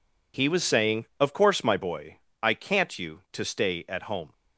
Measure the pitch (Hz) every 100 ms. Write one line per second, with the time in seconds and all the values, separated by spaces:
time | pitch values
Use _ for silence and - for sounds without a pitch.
0 | _ _ _ - 139 175 - 123 110 110
1 | - _ 143 - 202 185 120 95 92 78
2 | 76 - _ _ 113 113 - 196 180 -
3 | 82 80 _ - 101 - 101 87 - 92
4 | - 98 76 _ _